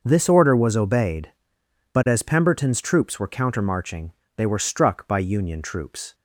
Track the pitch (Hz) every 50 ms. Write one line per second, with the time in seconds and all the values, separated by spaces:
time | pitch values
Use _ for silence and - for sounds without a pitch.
0 | _ 117 147 170 - - 175 180 165 143 131 120 117 117 107 113 104 98 123 123
1 | 113 90 80 78 78 - _ _ _ _ _ _ _ _ _ _ _ _ _ 127
2 | 123 127 120 110 - - 156 160 170 175 165 - 139 131 120 - - - - 165
3 | 117 - - - 104 - - - 127 127 117 117 101 98 92 92 90 - 87 82
4 | 80 80 - _ _ _ _ - 110 104 107 98 - - - - 165 120 87 -
5 | - - 104 98 95 92 104 104 95 85 80 78 78 - - 90 73 - - -
6 | - - _ _